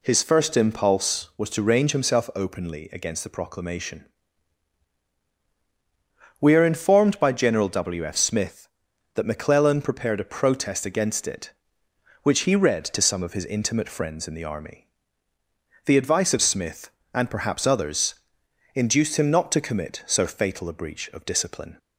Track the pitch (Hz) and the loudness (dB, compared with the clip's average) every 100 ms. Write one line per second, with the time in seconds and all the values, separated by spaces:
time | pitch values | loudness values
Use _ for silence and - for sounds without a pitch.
0 | - 117 - 160 151 127 110 107 101 98 | 2 0 4 2 4 2 2 2 2 2
1 | - - - - 104 - 104 120 143 143 | 0 -4 -8 -8 -6 0 2 4 2 0
2 | 123 120 - 95 95 - 87 76 78 90 | 0 0 0 -6 -6 -6 -10 -10 -12 -12
3 | 85 80 - - 85 - 87 87 - 78 | -10 -8 -8 -8 -8 -8 -8 -6 -8 -12
4 | - _ _ _ _ _ _ _ _ _ | -20 _ _ _ _ _ _ _ _ _
5 | _ _ _ _ _ _ _ _ _ _ | _ _ _ _ _ _ _ _ _ _
6 | _ _ - _ 147 160 165 156 - 196 | _ _ -20 _ 6 6 4 2 4 6
7 | 208 - 143 123 120 110 98 95 85 87 | 6 2 0 2 2 4 2 0 -4 -4
8 | 78 - - 113 95 - - _ _ _ | -4 -2 0 0 -2 -8 -20 _ _ _
9 | _ - 110 107 - 147 147 143 139 123 | _ -4 -2 -2 4 4 4 2 -2 -4
10 | 120 101 95 - 135 135 - 95 101 110 | -4 -4 -6 0 0 2 -4 -6 -4 -2
11 | 107 - - - - _ _ _ _ _ | -2 -2 -6 -10 -14 _ _ _ _ _
12 | _ _ 147 139 - 196 180 87 - - | _ _ 0 2 2 4 4 2 -4 0
13 | - 95 87 98 87 104 107 113 - - | 0 0 -4 -6 -4 -4 -2 -2 -4 -6
14 | 82 78 - 80 78 76 78 - _ _ | -6 -6 -10 -8 -8 -8 -12 -18 _ _
15 | _ _ _ _ _ _ _ _ - 139 | _ _ _ _ _ _ _ _ 2 4
16 | 127 160 185 117 - 98 82 - - _ | 4 2 4 2 0 0 -6 -10 -20 _
17 | _ 123 123 107 107 82 131 131 76 76 | _ -4 -2 -2 -4 -2 0 0 -2 -2
18 | - - _ _ _ _ _ 135 117 131 | -4 -6 _ _ _ _ _ -2 0 2
19 | 151 - 147 165 175 160 - 110 82 - | 2 0 2 2 2 -2 -2 -4 -6 -12
20 | - - 90 - 98 - 85 80 80 80 | -4 -2 -2 -2 -4 -4 -10 -8 -12 -10
21 | - - - 90 - - 78 - _ | -14 -12 -6 -4 -4 -10 -14 -16 _